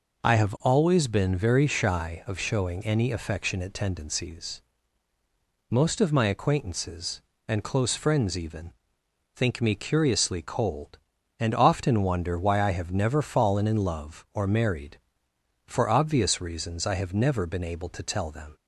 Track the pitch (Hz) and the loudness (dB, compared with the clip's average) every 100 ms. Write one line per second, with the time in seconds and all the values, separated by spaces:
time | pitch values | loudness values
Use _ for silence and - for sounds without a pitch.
0 | _ _ - 113 104 - 127 135 165 180 | _ _ 2 4 2 0 2 4 4 2
1 | 131 107 95 92 113 127 147 - 107 87 | 2 2 2 2 2 4 2 2 0 0
2 | 82 82 - 95 - 113 90 90 104 110 | -4 -8 -10 -6 -2 0 -2 -4 0 0
3 | 123 117 - 95 - 98 92 - 101 87 | 0 -2 -4 -4 -4 -4 -6 -4 -4 -4
4 | 76 - 82 82 - - _ _ _ _ | -6 -6 -6 -10 -12 -12 _ _ _ _
5 | _ _ _ _ _ _ _ 113 160 - | _ _ _ _ _ _ _ 2 2 2
6 | 185 147 110 98 - 143 90 82 - 85 | 2 4 2 0 0 -2 -2 -8 -8 -8
7 | 85 - _ _ - 110 - 135 123 - | -10 -10 _ _ -4 -4 0 0 0 0
8 | 151 151 101 87 82 80 82 _ _ _ | 0 2 0 -2 -6 -10 -14 _ _ _
9 | _ _ _ - 127 - 113 101 - 151 | _ _ _ -2 -2 2 0 0 0 2
10 | 151 104 - 87 - - 107 73 73 - | 2 2 0 -4 -6 -2 -2 -4 -14 -20
11 | _ _ _ _ 113 120 139 170 - 110 | _ _ _ _ -2 6 6 6 2 2
12 | 95 90 87 87 98 101 101 90 82 95 | 2 0 -2 0 2 2 2 0 -2 0
13 | 107 147 143 139 107 101 107 110 95 78 | 2 0 0 2 2 2 2 0 0 -4
14 | 73 - _ 107 98 110 113 80 69 - | -10 -16 _ -4 0 2 2 -2 -8 -18
15 | _ _ _ _ _ _ _ - 110 117 | _ _ _ _ _ _ _ -2 2 2
16 | 156 147 101 - 87 82 90 85 104 92 | 2 0 2 -2 -4 -8 -8 -6 -4 -2
17 | 95 98 131 120 87 90 85 85 85 - | -2 2 2 0 -4 -4 -6 -6 -8 -8
18 | - 104 82 76 76 76 | -6 -6 -6 -10 -18 -20